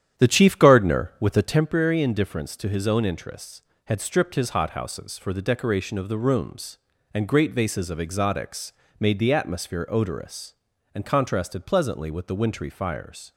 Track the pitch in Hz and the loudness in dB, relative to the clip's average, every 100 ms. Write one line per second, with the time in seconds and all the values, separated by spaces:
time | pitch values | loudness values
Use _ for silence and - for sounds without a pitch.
0 | _ _ 123 - 196 - 143 127 92 65 | _ _ 2 6 6 8 10 10 6 0
1 | - _ 104 104 - 156 156 165 160 165 | -2 _ 0 2 2 0 0 0 0 0
2 | 139 104 98 82 73 - 101 101 104 110 | 0 0 -2 -4 -8 -8 -4 -2 0 0
3 | 107 85 - - - - _ _ - 107 | 0 -4 -10 -16 -18 -20 _ _ -6 -4
4 | - 180 180 - 120 95 78 - 62 - | 0 0 0 -2 -2 -2 -2 -4 -8 -10
5 | - - - 95 95 123 120 98 - 101 | -14 -8 -4 -2 -2 -2 0 0 -2 -6
6 | 95 110 127 127 64 - - - _ _ | -4 -2 0 0 -2 -12 -16 -18 _ _
7 | _ 104 101 147 156 123 110 - 87 80 | _ -4 2 2 2 0 -2 -2 -4 -4
8 | 82 95 101 78 - - - _ _ _ | -4 -2 -2 -2 -8 -12 -14 _ _ _
9 | 107 101 113 147 - 87 - 87 - 113 | 0 2 2 2 0 -8 -6 -6 -2 -2
10 | 98 67 - - - _ _ _ _ 101 | -2 -4 -10 -16 -18 _ _ _ _ -12
11 | - 143 131 101 87 92 - 190 135 64 | 0 0 2 -2 -2 -8 -2 0 0 -4
12 | 78 80 - 95 113 - 71 - 92 65 | -6 -8 -6 -2 -2 -2 -10 -6 -6 -6
13 | 50 - - | -10 -18 -20